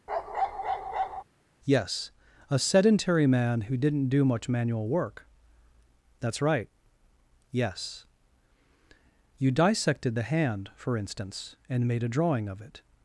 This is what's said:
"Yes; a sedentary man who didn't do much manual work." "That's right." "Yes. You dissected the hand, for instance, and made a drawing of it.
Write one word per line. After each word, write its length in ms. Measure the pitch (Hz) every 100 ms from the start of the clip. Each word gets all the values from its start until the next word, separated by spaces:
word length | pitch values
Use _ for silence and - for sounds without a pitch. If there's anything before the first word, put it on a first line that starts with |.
| - 679 - - 381 - 392 - 381 - 381 - - _ _ _
"Yes; 460 | - 131 95 - - _ _ - -
a 80 | 139
sedentary 680 | - 190 208 208 - 170 143
man 360 | 127 120 120
who 140 | 104 127
didn't 320 | 147 147 135
do 160 | 139
much 240 | 135 117 -
manual 400 | 120 117 113 107
work." 400 | 165 117 - - _ _ _ _ _ _ _ _ _
"That's 240 | 117 -
right." 260 | 147 147 98 _ _ _ _ _ _ _ _
"Yes. 520 | 123 113 - - - - _ _ _ _ _ _ _ _ - _ _ _ _
You 140 | 135
dissected 640 | 127 175 220 - 139 127
the 80 | 117
hand, 480 | 110 160 143 104 98
for 220 | - - 117
instance, 600 | 98 - 95 - - - -
and 180 | 123 120
made 160 | 120
a 60 | 117
drawing 400 | 123 170 127 104
of 140 | 98
it. 180 | 107 - _ _